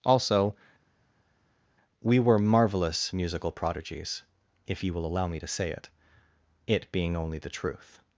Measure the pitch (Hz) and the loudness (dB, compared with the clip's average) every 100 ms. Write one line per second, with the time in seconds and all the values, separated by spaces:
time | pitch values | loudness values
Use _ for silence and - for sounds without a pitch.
0 | 127 127 - 101 101 - _ _ _ _ | 4 2 4 2 2 -2 _ _ _ _
1 | _ _ _ _ _ _ _ _ _ _ | _ _ _ _ _ _ _ _ _ _
2 | 113 123 120 110 104 113 113 98 85 80 | 2 4 6 4 6 4 4 2 0 -2
3 | - 92 85 82 82 - 82 78 - - | -4 -4 -4 -4 -6 -4 -4 -4 -10 -12
4 | 87 - _ _ _ _ - 92 92 85 | -10 -12 _ _ _ _ -8 -4 -2 -4
5 | 82 87 90 80 80 - 87 - - _ | -4 -2 -4 -6 -8 -6 -6 -6 -14 _
6 | _ _ _ _ _ _ - 101 - 92 | _ _ _ _ _ _ -2 -2 0 -4
7 | 85 85 80 78 - - 78 - - - | -2 -2 -4 -8 -10 -6 -8 -8 -20 -20
8 | _ | _